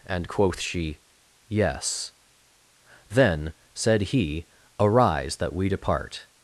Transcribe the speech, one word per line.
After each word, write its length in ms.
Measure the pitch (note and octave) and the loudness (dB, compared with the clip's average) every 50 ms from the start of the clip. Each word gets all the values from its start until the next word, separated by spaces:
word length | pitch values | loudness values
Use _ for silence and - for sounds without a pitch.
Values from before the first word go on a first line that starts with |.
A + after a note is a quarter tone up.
| _ | _
and 220 | - F#2+ F2+ E2+ | -4 -4 -4 -4
quoth 320 | - - - G2+ F#2 E2+ - | -4 0 2 2 2 2 -2
she, 400 | - - - F2+ D#2+ D#2 D2 - _ _ _ _ _ _ _ _ _ | -8 -6 -4 -4 -4 -4 -8 -10 _ _ _ _ _ _ _ _ _
"Yes." 640 | _ G#2 G#2 G2+ D#2+ C2+ - - - - - - - _ _ _ _ _ _ _ _ _ _ _ _ _ _ _ _ - - _ _ | _ 0 0 0 0 -2 -4 -6 -6 -6 -6 -8 -12 _ _ _ _ _ _ _ _ _ _ _ _ _ _ _ _ -20 -20 _ _
"Then," 440 | G2+ B2 C3+ G#2 E2 D2+ D2+ D#2 - _ _ _ _ | 4 4 4 4 4 0 -4 -8 -10 _ _ _ _
said 260 | - - A2+ A2 G#2+ | -2 2 2 4 2
he, 460 | G2+ - - C3 F#2+ D2 D2 E2+ - _ _ _ _ _ _ - | 2 0 0 0 0 0 -4 -8 -10 _ _ _ _ _ _ 2
"arise 580 | G#2 G#2 G#2+ B2+ B2 G2+ D#2 C#2+ C2+ C#2 - | 2 4 6 4 4 4 2 -2 -4 -6 -6
that 160 | - F2+ D#2 - | -4 -4 -4 -2
we 160 | F2+ F#2+ G2 | -2 0 0
depart." 600 | F#2+ F#2+ - - E2+ D2+ - - - - - _ _ _ | -2 -2 0 -2 -2 -2 -2 -8 -14 -16 -18 _ _ _